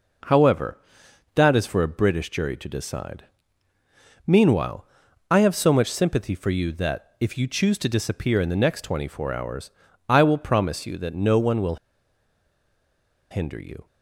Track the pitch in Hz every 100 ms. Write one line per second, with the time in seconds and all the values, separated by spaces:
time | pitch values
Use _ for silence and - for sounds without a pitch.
0 | _ _ - 143 147 98 62 - _ _
1 | - _ _ - 151 127 - 98 80 78
2 | 101 82 - - 76 64 73 71 - 67
3 | 50 - _ _ _ _ _ _ _ _
4 | _ _ - 190 202 95 62 50 _ _
5 | _ _ _ 185 208 - 170 135 113 -
6 | 175 120 - 92 101 92 85 82 85 64
7 | _ _ 117 - 131 - 196 202 123 110
8 | - - 123 107 85 90 135 - - 78
9 | 73 - 71 62 60 65 - _ _ _
10 | - 131 151 151 - 113 92 80 - 92
11 | 85 82 104 110 117 117 92 82 _ _
12 | _ _ _ _ _ _ _ _ _ _
13 | _ _ _ 101 78 58 50 - - _